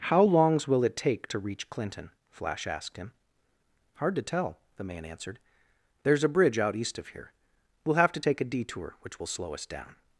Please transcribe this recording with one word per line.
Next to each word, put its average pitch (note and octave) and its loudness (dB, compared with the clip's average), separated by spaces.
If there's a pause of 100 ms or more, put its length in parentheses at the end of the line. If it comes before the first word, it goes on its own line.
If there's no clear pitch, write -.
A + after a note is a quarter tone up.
"How F3+ 6
longs D#3+ 6
will C3 4
it A#2 2
take - -2
to A2+ -4
reach G2+ -8
Clinton?" G2+ -8 (200)
Flash - -6
asked D#2 -8
him. - -12 (800)
"Hard F3+ -2
to C3 -2
tell," E3 -4 (180)
the G2+ -10
man F2 -8
answered. D#2+ -12 (640)
"There's D3 4
a D3+ 4
bridge D3+ 4
out G#2 0
East A2+ -6
of - -12
here. - -18 (520)
We'll D#3 2
have E3+ 6
to D3+ -6
take D3 0
a C#3+ 0
detour A#2 -6
which - -16
will E2+ -8
slow E2 -8
us - -10
down." C2 -14 (240)